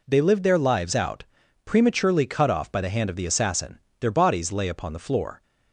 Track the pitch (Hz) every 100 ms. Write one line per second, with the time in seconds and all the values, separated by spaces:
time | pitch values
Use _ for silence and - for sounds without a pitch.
0 | - 135 160 208 185 180 131 110 87 127
1 | 92 52 - _ _ _ - 214 233 -
2 | 190 175 127 - 139 85 - 101 92 110
3 | 92 90 85 - 107 87 71 - _ _
4 | 120 107 180 95 82 98 92 85 87 80
5 | - 127 65 - _ _ _